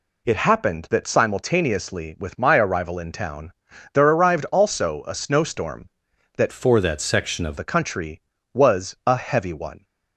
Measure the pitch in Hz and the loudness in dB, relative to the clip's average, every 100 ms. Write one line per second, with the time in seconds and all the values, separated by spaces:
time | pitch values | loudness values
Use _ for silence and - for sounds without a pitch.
0 | _ _ - 104 - 220 107 80 - 107 | _ _ -2 0 2 2 0 -4 -4 -4
1 | - 139 110 98 - 175 156 95 - 92 | 0 0 2 -2 -2 -2 0 -2 -4 -10
2 | 80 80 90 - 127 151 101 90 87 87 | -10 -10 -12 -2 2 4 2 0 -4 -8
3 | 85 - 87 73 80 _ _ - - 139 | -8 -8 -8 -8 -14 _ _ -20 -2 4
4 | 147 160 180 175 - 175 208 - 87 76 | 4 4 2 2 0 2 2 0 -4 -4
5 | - 98 - 143 165 - 80 60 - _ | -8 -10 0 0 0 -6 -8 -10 -16 _
6 | _ _ _ - 110 - 131 117 90 76 | _ _ _ -2 -2 2 4 4 4 -2
7 | - 107 - - 80 71 - 170 156 101 | 0 0 0 -6 -6 -6 -2 -2 -2 -6
8 | 80 78 _ _ _ 117 135 95 92 - | -8 -12 _ _ _ 4 4 4 -4 -4
9 | - 123 - 127 90 76 76 - _ _ | 0 0 0 -2 -2 -10 -12 -14 _ _
10 | _ | _